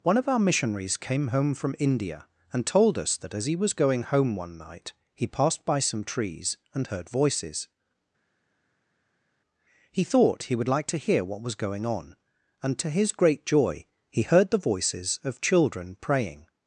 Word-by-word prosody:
One - - +4
of 255 - 0
our 260 -3 +3
missionaries 110 - +1
came 135 +2 -2
home 135 +4 +1
from 135 +1 -4
India, 110 - -1 0.3
and 125 -2 -2
told 205 - +5
us - - 0
that - - -12
as 105 - -3
he 155 +3 0
was 205 +2 +1
going 135 -6 +2
home 130 -1 +1
one 85 -3 -10
night, 80 +1 -14 0.2
he - - -3
passed 160 0 0
by 155 -3 +1
some 115 -6 0
trees, 95 -5 -3 0.2
and 130 -2 -3
heard 90 -5 -8
voices. 125 - -1 2.2
He 185 - 0
thought 245 +5 +4
he 125 - -1
would 120 +2 -2
like 145 +3 +1
to 165 -7 -3
hear - - +3
what 100 +4 -8
was 120 -2 -5
going 105 0 -5
on, 105 -12 -5 0.5
and 135 -2 -2
to 160 - -2
his 205 +6 +1
great 160 -5 +3
joy 150 -2 +2 0.2
he 115 - 0
heard 180 - +6
the 220 -3 0
voices 90 -1 0
of 130 -3 -7
children 105 - +2
praying. 95 - -2
130 Hz, 180 wpm, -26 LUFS, 100-155 Hz, 2.2 s, heard